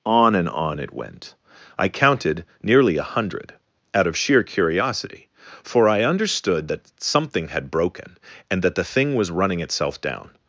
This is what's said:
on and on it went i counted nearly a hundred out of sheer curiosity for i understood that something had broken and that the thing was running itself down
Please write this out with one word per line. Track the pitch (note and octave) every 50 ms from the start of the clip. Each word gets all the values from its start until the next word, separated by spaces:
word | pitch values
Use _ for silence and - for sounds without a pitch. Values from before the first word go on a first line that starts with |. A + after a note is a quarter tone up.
| _
on | A2 A2+ A#2 A#2 A2+ G#2+
and | F#2 E2+ D#2
on | - D#2 D#2+ D#2 D2+ D2
it | C#2 - -
went | B1 A#1 G1+ - F2+ - - - _ _ _ - - - - -
i | - G2
counted | F#2+ - - C#3 C#3 C#3 B2+ - D#2+ D#2 E2+ - _ _ _ -
nearly | G2 A#2+ C#3 C3+ G#2 D#2+
a | D2+ C#2+
hundred | - - A#2+ A2 F#2 - - - - - _ _ _ _ _ _ _ -
out | G2+ F#2
of | E2+ E2
sheer | - - - C#3+ A#2+
curiosity | G2+ - - G2+ F2 E2 D#2+ F2+ A#2+ C3 A2+ - - - - - _ _ _ _ - - - -
for | _ - - A#2+ A2
i | G#2+ G#2+ G#2
understood | A2+ C3+ F3 G3 A3 G3 - - - G2+ F2 D#2 D#2
that | D#2 D#2+ - _ _ _ _
something | - - - D3+ D#3 D3 - F2+ D#2+ D2
had | - D2+ C#2 C2+
broken | D#2+ D#2+ E2+ F2+ _ - - - - _ _ - - - _ _
and | G2 F#2+
that | F2+ F2+ -
the | - F2+
thing | - - C3 C#3 D3 C#3
was | A#2+ G2+ F2
running | E2 F2+ G2 G2 F#2 E2+
itself | D#2+ - - - D#2 C#2+ - -
down | - C#2+ A#1+ G1+ - - _ _ _